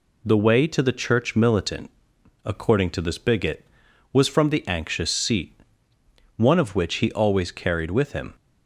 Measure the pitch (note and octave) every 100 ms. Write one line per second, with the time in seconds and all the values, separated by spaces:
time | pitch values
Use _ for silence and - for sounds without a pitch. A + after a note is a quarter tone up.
0 | _ _ G#2 G#2+ A2 A#2 D#3+ - B2+ A#2+
1 | - A#2+ - A2 A#2 G#2 - D2+ D2 _
2 | _ _ _ _ - G#2 - G#2 F2+ -
3 | E2 - - A2+ D#2+ - _ _ _ _
4 | _ C3 C#3 - D3+ D3+ - F2 D#2 -
5 | E2 - - G#2+ D2+ _ _ _ _ _
6 | _ _ _ - A#2 F3 A#2+ F#2+ E2 -
7 | A2 - G#2+ G2 F2 - F#2 E2+ E2 G#2
8 | D3 - B1+ - _ _